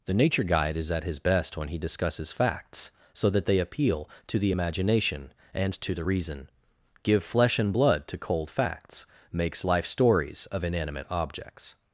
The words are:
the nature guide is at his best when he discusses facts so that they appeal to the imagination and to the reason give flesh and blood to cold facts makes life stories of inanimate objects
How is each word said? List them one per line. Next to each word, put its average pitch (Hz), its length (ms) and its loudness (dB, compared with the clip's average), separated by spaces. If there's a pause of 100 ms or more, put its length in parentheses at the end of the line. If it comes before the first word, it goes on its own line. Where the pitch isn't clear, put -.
the 95 80 -2
nature 127 300 4
guide 78 340 2
is 80 140 -2
at 82 120 0
his 78 160 -4
best - 380 2
when 76 100 -4
he 82 100 -6
discusses 80 540 -4
facts - 600 -2 (220)
so - 160 2
that 95 160 2
they 98 140 4
appeal 87 500 -2 (180)
to - 120 0
the 98 120 2
imagination 90 840 0 (200)
and 95 280 -2
to 95 120 -4
the 82 120 -4
reason 80 460 -2 (540)
give 107 200 4
flesh 120 360 2
and 101 140 0
blood 113 360 2
to 92 100 -8
cold 80 320 -4
facts - 560 -4 (260)
makes 85 320 -2
life 87 220 2
stories 85 600 2
of 92 160 -4
inanimate 78 460 -4
objects - 680 -6 (200)